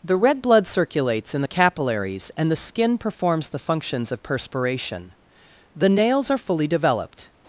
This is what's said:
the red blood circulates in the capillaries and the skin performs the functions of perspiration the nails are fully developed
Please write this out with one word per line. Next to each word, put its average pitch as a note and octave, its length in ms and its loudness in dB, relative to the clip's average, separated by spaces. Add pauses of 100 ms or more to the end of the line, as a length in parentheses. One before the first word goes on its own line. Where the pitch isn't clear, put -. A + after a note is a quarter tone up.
the F#3 140 0
red B3+ 240 2
blood A3+ 240 4
circulates C3 680 -2
in C#3 80 0
the C#3 60 -2
capillaries A#2 880 0
and D#3+ 120 0
the D#3 60 2
skin A#3 420 -2
performs F3 520 -2
the C#3+ 100 -6
functions C3 540 -2
of A#2 100 -8
perspiration B2+ 920 -4 (640)
the F#3 140 2
nails A#3 420 2
are C4+ 60 2
fully D#3 300 -2
developed D3 640 -2 (160)